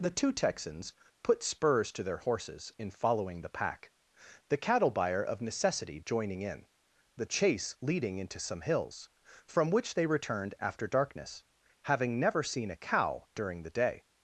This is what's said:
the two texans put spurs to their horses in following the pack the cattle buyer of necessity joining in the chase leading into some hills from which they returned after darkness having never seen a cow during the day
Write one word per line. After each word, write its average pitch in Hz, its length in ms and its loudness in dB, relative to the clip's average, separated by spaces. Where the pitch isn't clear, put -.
the 180 80 0
two 269 240 2
texans - 600 -2
put - 220 4
spurs 131 480 2
to - 100 -6
their 90 160 -2
horses - 640 -4
in 104 100 -6
following 98 520 0
the 80 80 -10
pack - 420 -6
the 147 80 2
cattle 214 320 2
buyer 95 340 2
of - 200 -4
necessity 98 600 -2
joining 101 380 -2
in 85 260 -8
the 110 100 -4
chase - 540 2
leading 127 360 0
into 95 220 -8
some 87 220 -6
hills 107 480 -2
from 160 220 4
which 220 240 2
they 170 140 2
returned 117 520 0
after 101 300 -4
darkness - 560 -2
having 123 340 2
never 165 240 2
seen 110 300 -4
a 82 60 -8
cow 85 560 0
during 90 300 -4
the 80 60 -10
day 117 360 0